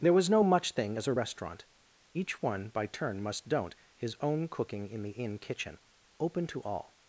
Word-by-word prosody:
There 170 +2 +9
was 190 +1 +7
no 220 -1 +10
much 185 -3 +6
thing 110 -3 -1
as 110 +2 -2
a 135 - +4
restaurant; 125 -3 -2 0.5
each 185 +3 -3
one 100 +1 -1
by 110 -1 -1
turn 105 -7 -3
must 105 -1 -3
don't - - 0 0.2
his 115 -2 -5
own 155 +3 +1
cooking 100 -9 -4
in 115 -2 -7
the 105 - -6
inn 105 -2 -5
kitchen, - - -6 0.4
open 170 +2 0
to 135 -4 -6
all. 100 0 -6
120 Hz, 205 wpm, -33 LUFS, 105-165 Hz, 0.5 s, no